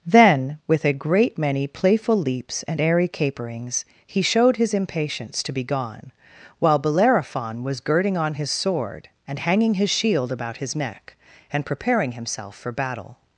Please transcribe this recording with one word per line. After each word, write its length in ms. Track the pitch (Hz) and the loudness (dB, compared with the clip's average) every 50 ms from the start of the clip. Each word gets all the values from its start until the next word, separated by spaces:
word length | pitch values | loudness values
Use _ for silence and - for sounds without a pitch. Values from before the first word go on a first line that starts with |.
| _ | _
Then, 520 | 170 175 233 233 202 156 135 131 135 151 - _ | 6 8 8 10 8 6 4 0 -4 -8 -10 _
with 160 | - 160 151 - | 0 0 2 2
a 100 | 147 139 | 0 0
great 440 | 139 - 151 175 202 233 254 - | 0 -2 0 2 2 2 2 0
many 300 | - 156 143 139 139 139 | -2 -2 0 0 -2 -4
playful 500 | 139 - - - 190 214 214 - - 226 | -4 -4 0 2 4 4 4 2 0 0
leaps 460 | 202 160 135 127 127 - - - - - | 2 2 0 -2 -4 -6 -8 -10 -10 -6
and 180 | - 165 147 | -4 -2 0
airy 260 | 151 160 170 175 180 | 2 2 2 2 0
caperings, 800 | 175 - - 156 139 - - 120 117 117 117 120 123 120 120 - _ _ _ _ | -2 -2 -2 -2 -2 -2 -4 -10 -8 -8 -10 -8 -6 -6 -6 -8 _ _ _ _
he 160 | _ - 196 | _ -2 -2
showed 360 | 175 - - 226 240 254 247 | -2 2 2 4 4 4 4
his 160 | - 233 208 208 | 2 0 0 0
impatience 680 | 196 190 - - 165 151 147 - - 120 - - - - | -2 -2 -2 -4 -4 -4 -4 -6 -10 -10 -8 -8 -8 -6
to 80 | - | -4
be 120 | 139 135 127 | -4 -6 -4
gone; 480 | 127 143 135 127 113 - - - 131 _ _ _ - - - - - _ _ | -2 -2 -4 -4 -6 -10 -14 -18 -20 _ _ _ -20 -20 -20 -20 -20 _ _
while 200 | - 160 151 143 | 4 4 4 4
Bellerophon 840 | 147 156 147 170 208 254 247 185 135 - - 139 117 113 110 117 123 | 2 2 2 4 4 4 4 2 0 -2 -6 -6 -6 -6 -8 -6 -6
was 180 | 135 139 120 | -6 -6 -4
girding 360 | _ - 151 170 185 202 190 | _ 0 0 2 2 0 -2
on 180 | 175 156 151 151 | 0 -2 -2 -2
his 180 | 135 151 - | -4 -4 -4
sword, 580 | - - - 196 185 147 117 101 80 76 - - _ _ _ | -4 -4 -2 -2 -2 -2 -4 -6 -8 -14 -16 -20 _ _ _
and 120 | - 139 131 | -10 -10 -4
hanging 360 | - 170 180 214 226 226 214 | 0 0 2 2 4 2 2
his 140 | 180 202 196 | 2 0 0
shield 420 | - - - 226 196 143 127 120 | 0 0 0 2 2 2 0 -2
about 260 | 131 120 120 117 117 | -4 -6 -6 -8 -6
his 180 | - 143 123 - | -8 -8 -6 -4
neck, 400 | 151 143 117 98 - _ - _ _ _ - - - _ _ | -4 -4 -6 -6 -12 _ -20 _ _ _ -20 -20 -20 _ _
and 140 | - 147 139 | -6 -6 -4
preparing 480 | - 143 - - 233 254 220 160 127 120 | -4 -6 -4 0 0 0 2 0 -2 -4
himself 420 | 120 117 - - - 104 98 104 | -8 -8 -8 -8 -10 -10 -14 -14
for 160 | - - 123 | -8 -8 -6
battle. 480 | 117 127 135 131 123 110 95 104 123 _ _ _ _ | -4 -4 -4 -4 -6 -8 -10 -16 -20 _ _ _ _